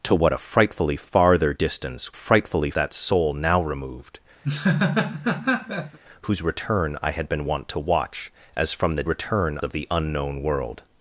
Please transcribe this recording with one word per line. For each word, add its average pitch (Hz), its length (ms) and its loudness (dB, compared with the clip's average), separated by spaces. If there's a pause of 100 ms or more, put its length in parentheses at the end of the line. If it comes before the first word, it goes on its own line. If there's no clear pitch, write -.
To - 120 4
what 80 180 6
a - 40 -4
frightfully 87 600 2
farther 87 560 4
distance 71 640 -4
frightfully 85 600 2
that 76 220 -2
soul 82 400 2
now 82 280 2
removed, 67 580 -8 (2000)
whose 95 200 -2
return 82 600 0
I 76 100 -2
had 80 160 -4
been 73 180 -2
wont 71 240 -2
to 78 100 -4
watch, 78 520 -2 (240)
as - 180 0
from 82 220 0
the 71 80 -2
return 80 600 0
of 76 80 -4
the 78 200 -4
unknown 73 500 -2
world! 69 420 -4 (180)